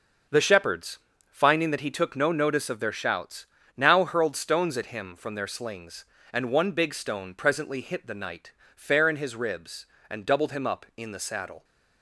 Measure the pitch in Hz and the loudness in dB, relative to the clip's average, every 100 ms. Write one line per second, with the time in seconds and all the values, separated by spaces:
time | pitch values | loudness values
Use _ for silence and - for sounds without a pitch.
0 | _ _ _ 147 - 196 123 85 - - | _ _ _ 2 6 6 6 -4 -8 -16
1 | _ _ _ - 139 156 165 143 143 - | _ _ _ 4 4 6 2 -2 -4 -2
2 | 170 135 151 160 151 147 - 110 113 - | -2 0 0 2 2 0 -4 -4 -4 -2
3 | 123 95 - - - _ _ - 143 180 | -2 -2 -4 -16 -20 _ _ 2 6 6
4 | 170 170 160 139 - 160 180 123 104 117 | 4 2 2 0 0 0 0 -4 -6 -10
5 | 95 87 117 104 98 - 120 95 85 - | -10 -10 -8 -6 -6 -6 -8 -10 -14 -18
6 | - _ - 120 123 139 190 170 160 - | -20 _ -6 -4 0 2 2 0 -2 -2
7 | - 104 92 90 147 143 151 135 - - | -6 -6 -8 0 0 0 -6 -8 -6 -10
8 | - 101 95 85 - _ - _ - 147 | -8 -10 -10 -12 -18 _ -20 _ 0 4
9 | 160 151 143 113 117 87 82 - - _ | 4 0 -6 -4 -4 -4 -10 -18 -18 _
10 | _ 107 98 143 147 143 127 92 - - | _ -8 0 2 2 -2 -4 -4 -8 -14
11 | 113 95 - 107 87 82 _ _ _ _ | -12 -10 -6 -6 -8 -14 _ _ _ _